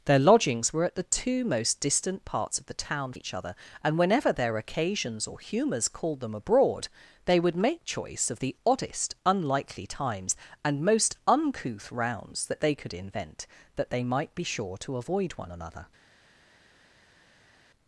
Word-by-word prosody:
Their 140 -1 +7
lodgings 135 - +6
were 160 +2 +1
at 175 - -1
the 185 - -3
two 255 +7 0
most 115 - +2
distant 185 +7 +1
parts - - -2
of - - -15
the - - -12
town 140 -4 -4
each - - -9
other, 90 +1 -8 0.3
and 150 +2 +1
whenever 225 - +5
their 115 -5 -1
occasions 125 - -2
or - - -13
humours 260 +5 0
called 155 -5 -5
them 115 -4 -7
abroad, 105 - +3 0.3
they 180 -1 +5
would 175 0 +1
make 270 - +1
choice - - -2
of - - -7
the - - -4
oddest, - - +1
unlikely 140 - +1
times, 95 -3 -2 0.3
and 145 +1 0
most 215 +1 +5
uncouth 245 - +1
rounds 120 0 -3
that - - -5
they 150 -1 +3
could 130 - -11
invent, 90 -4 -9 0.3
that - - -3
they 125 0 -2
might 130 +5 -2
be 175 - -4
sure 95 - -4
to 130 +2 -6
avoid 180 +6 -2
one 90 -1 -12
another. 80 -2 -13
145 Hz, 165 wpm, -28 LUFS, 115-185 Hz, 0.3 s, Their